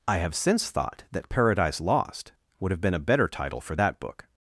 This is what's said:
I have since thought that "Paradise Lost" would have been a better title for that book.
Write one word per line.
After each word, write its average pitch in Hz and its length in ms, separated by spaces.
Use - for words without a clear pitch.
I 104 100
have 85 180
since - 340
thought - 420
that - 180
"Paradise 98 500
Lost" - 520
would 95 120
have 85 100
been 95 120
a 87 60
better 120 280
title 69 340
for - 140
that 95 260
book. - 260